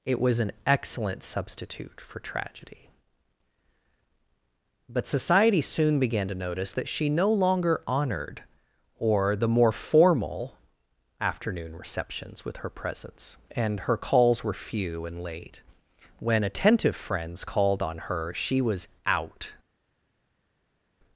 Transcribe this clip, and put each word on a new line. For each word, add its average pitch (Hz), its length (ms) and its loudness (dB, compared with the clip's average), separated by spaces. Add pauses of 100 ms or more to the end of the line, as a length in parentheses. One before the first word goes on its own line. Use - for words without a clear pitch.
It 127 140 0
was 120 200 2
an 107 120 0 (140)
excellent 113 580 0
substitute - 760 -6
for - 180 -14
tragedy. - 720 -10 (2000)
But 117 180 -2
Society 185 540 4
soon 151 380 2
began 113 280 0
to 98 60 -4
notice 92 380 -4
that - 160 -4
she 151 220 -2
no 170 200 0
longer 185 560 2
honored 123 580 -4 (520)
or 104 400 2
the 113 120 0
more 117 240 6
formal 131 840 2 (640)
afternoon 87 560 -4
receptions - 680 -6
with - 140 -8
her 92 120 -6
presence, - 680 -8 (160)
and 107 280 0
her 117 180 0
calls 120 440 4
were 107 120 -2
few 85 500 -4
and 85 180 -8
late. 85 400 -10 (560)
When 113 240 2
attentive 160 520 4
friends 85 500 -6
called 98 380 2
on 82 180 -4
her 85 340 -6
she - 280 0
was 104 260 0 (180)
"out." 85 480 -2 (1600)